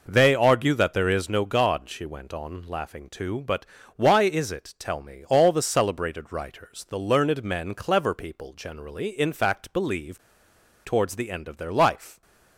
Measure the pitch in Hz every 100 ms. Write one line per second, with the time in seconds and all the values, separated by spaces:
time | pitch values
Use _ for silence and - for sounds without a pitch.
0 | - 104 135 131 123 123 131 135 92 -
1 | 92 95 92 104 101 120 117 73 65 -
2 | 80 76 67 78 76 90 85 82 76 78
3 | 69 - 92 117 131 95 - - - -
4 | 123 208 196 160 123 76 - - - 78
5 | 71 67 69 135 170 156 - 131 104 85
6 | 85 82 76 82 71 - - - - 98
7 | 98 135 147 139 107 90 85 104 - 190
8 | 127 87 82 - 65 - 90 78 73 76
9 | 190 - 151 151 101 98 - 180 175 90
10 | 76 92 _ _ _ _ _ _ - 120
11 | 95 95 113 90 78 73 82 107 151 -
12 | - - _ _ _